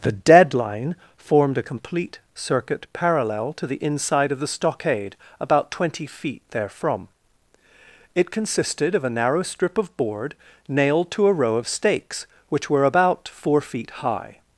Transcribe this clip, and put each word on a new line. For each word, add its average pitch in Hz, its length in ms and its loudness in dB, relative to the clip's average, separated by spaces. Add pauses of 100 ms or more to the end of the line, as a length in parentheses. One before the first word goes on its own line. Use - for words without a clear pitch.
The - 80 0
"dead 165 420 8
line" 120 420 -4 (200)
formed 143 420 2
a 117 60 -4
complete - 580 -8 (140)
circuit - 600 -4
parallel 123 600 -2
to 165 140 -10
the 131 160 -6
inside 143 480 0
of 135 80 -4
the 147 80 -4
stockade 135 680 -4 (260)
about 143 300 0
twenty 160 360 -4
feet - 440 -10
therefrom. 107 580 -4 (1040)
It 180 160 0
consisted 180 640 -2
of 156 100 -2
a 127 40 -2
narrow 120 340 0
strip - 340 -4
of 208 200 -4
board 117 380 -4 (320)
nailed 143 440 2
to 202 160 2
a 202 60 4
row 117 240 2
of 120 120 -4
stakes, - 580 -4 (220)
which - 220 -4
were 139 140 4
about 180 440 2
four 147 320 0
feet - 360 -10
high. 113 420 -6 (180)